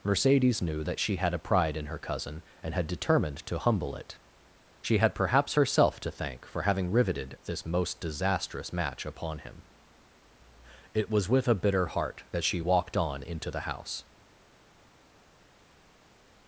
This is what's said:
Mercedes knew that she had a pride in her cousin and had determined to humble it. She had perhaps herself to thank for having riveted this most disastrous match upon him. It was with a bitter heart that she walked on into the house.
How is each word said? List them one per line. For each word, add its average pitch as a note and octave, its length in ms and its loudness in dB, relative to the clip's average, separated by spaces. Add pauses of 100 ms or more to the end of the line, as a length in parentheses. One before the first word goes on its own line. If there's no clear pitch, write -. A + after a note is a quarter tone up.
Mercedes B2+ 580 4
knew D#2 220 0
that D#2+ 160 -4
she G2 180 0
had F2 160 2
a E2+ 60 -2
pride D#2+ 380 2
in D2+ 80 -4
her D2 140 -6
cousin D2 420 -6 (220)
and E2 100 -4
had E2+ 140 0
determined E2+ 580 0
to E2 140 -4
humble F2+ 360 0
it. - 220 -14 (640)
She A2 160 2
had G2+ 160 4
perhaps A2 420 2
herself C#3 480 4
to D#2+ 100 -4
thank C2+ 340 -8
for - 180 -6
having F#2 280 2
riveted F2 540 0
this E2+ 200 -6
most F2 340 -2
disastrous E2 720 -2
match D#2+ 360 -4
upon D#2 320 -6
him. - 260 -14 (1300)
It G#2+ 160 0
was G#2 200 2
with B2+ 180 4
a A#2+ 80 6
bitter F#2+ 320 2
heart - 440 -4
that E2+ 120 -2
she F2 180 -2
walked F2 380 2
on C#2+ 260 0
into E2+ 280 -6
the D2+ 100 -4
house. - 440 -8 (2500)